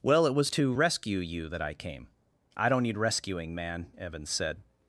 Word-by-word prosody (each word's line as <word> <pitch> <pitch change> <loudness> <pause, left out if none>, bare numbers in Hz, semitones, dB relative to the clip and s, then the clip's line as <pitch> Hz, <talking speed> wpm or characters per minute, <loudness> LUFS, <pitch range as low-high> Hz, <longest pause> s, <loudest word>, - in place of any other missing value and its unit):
"Well, 155 +4 +7
it 140 - +3
was 145 0 +3
to 140 -5 +3
rescue 125 - +2
you 85 -2 -6
that 85 0 -6
I - - -4
came." - - -11 0.5
"I - - +3
don't 130 -2 +4
need 115 -3 -1
rescuing, 95 -6 -1
man," 85 0 -7
Evans 85 -5 -10
said. - - -1
100 Hz, 195 wpm, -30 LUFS, 85-135 Hz, 0.5 s, Well